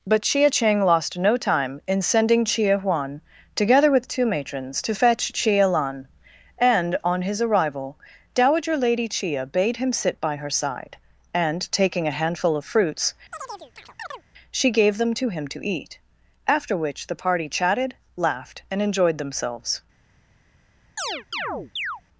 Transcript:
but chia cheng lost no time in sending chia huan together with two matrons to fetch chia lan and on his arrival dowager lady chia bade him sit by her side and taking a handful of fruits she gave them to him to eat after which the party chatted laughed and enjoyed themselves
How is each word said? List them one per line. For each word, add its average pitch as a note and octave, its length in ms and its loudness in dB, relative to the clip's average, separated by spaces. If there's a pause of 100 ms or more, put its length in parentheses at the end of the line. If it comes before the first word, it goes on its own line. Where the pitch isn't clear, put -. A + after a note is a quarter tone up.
but G#3+ 160 2
chia C#4+ 260 4
cheng G#3+ 320 2
lost E3+ 340 2
no F#3+ 220 2
time C#3+ 480 0
in G3 160 0
sending A3+ 420 2
chia G#3 360 2
huan D3+ 420 -2 (320)
together C4 380 4
with C4 160 2
two - 180 -2
matrons C#3 560 -4
to G#3+ 140 -4
fetch A#3 400 2
chia G3 340 2
lan C#3 400 -2 (500)
and F3+ 460 2
on F3+ 200 0
his G3+ 180 -4
arrival D3+ 580 0 (340)
dowager D#4 440 2
lady A#3+ 320 0
chia C#3+ 360 -4
bade F#3+ 300 0
him B3+ 160 -2
sit - 300 -2
by D3+ 160 -2
her D3 140 -8
side - 460 -6 (380)
and E3+ 380 0
taking F3+ 340 2
a C#3 100 -2
handful D#3+ 380 0
of D3 100 -4
fruits - 480 0 (1400)
she - 220 0
gave G#3 260 4
them A#3 160 0
to B3+ 140 -2
him E3 180 -4
to C#3+ 180 -12
eat - 360 -8 (480)
after C#4 280 0
which D#3 300 -6
the E3 100 -6
party F3 320 -2
chatted G#3 460 -2 (220)
laughed C3+ 520 -4
and G3 140 -4
enjoyed F#3 360 2
themselves C3 640 -6 (2250)